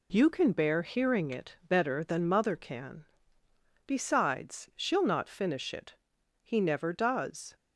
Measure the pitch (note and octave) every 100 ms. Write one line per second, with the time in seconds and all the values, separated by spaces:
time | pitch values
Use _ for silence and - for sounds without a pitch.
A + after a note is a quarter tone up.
0 | _ G3+ D#4 - D#4 E3+ D3+ D#3+ E3 A#3+
1 | B3+ A#3+ D3+ B2+ - - - F3+ D3+ C3+
2 | E3 E3+ E3+ G3 A3 F3+ - B2 C3 D#3+
3 | - _ _ _ _ _ _ _ - C4+
4 | - C#4+ E3 C3 - - - - - F4+
5 | D#4+ D3+ - - F#3+ C3+ - - - _
6 | _ _ _ _ _ A3+ F3+ D3 E3 F3
7 | A#3 B3+ C3+ - - - _